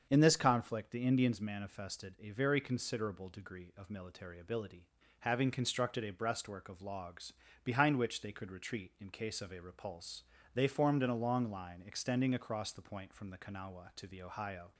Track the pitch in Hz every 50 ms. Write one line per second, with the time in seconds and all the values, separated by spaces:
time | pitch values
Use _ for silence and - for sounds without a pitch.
0 | _ _ 139 143 156 160 151 - - 135 123 120 110 - 117 110 101 _ - 120
1 | 123 127 131 127 127 123 113 98 107 104 101 101 101 98 - - 101 92 - -
2 | - 95 95 - - 104 104 120 135 139 143 139 139 - 127 117 - - 131 113
3 | 110 107 92 90 95 92 - 107 92 - 92 92 90 87 _ 104 95 92 104 98
4 | 90 90 - - 92 90 87 87 87 87 117 117 104 92 90 87 90 _ _ _
5 | _ _ _ _ - 117 120 123 135 131 123 131 120 - - - 123 123 - 123
6 | 107 104 92 87 113 117 113 - - - 101 95 - - 92 85 95 101 98 95
7 | 90 87 90 - - - - _ - - - _ _ 127 117 127 147 151 147 127
8 | 120 113 - - - 104 101 - 110 92 95 92 - - 123 110 92 - _ _
9 | 101 95 - - 113 110 87 - 104 85 92 87 87 90 87 - - 101 87 85
10 | - - - - _ _ _ - - - _ 123 135 139 - - 147 147 143 143
11 | 131 123 120 113 117 120 123 127 123 110 101 95 90 87 87 87 90 101 - -
12 | - - 123 127 131 131 127 120 - - 117 107 104 - - - - - 104 98
13 | 95 92 - - - 98 92 90 - - 98 95 95 95 92 90 87 82 _ -
14 | - 92 92 92 90 90 - 107 104 101 98 87 87 90 _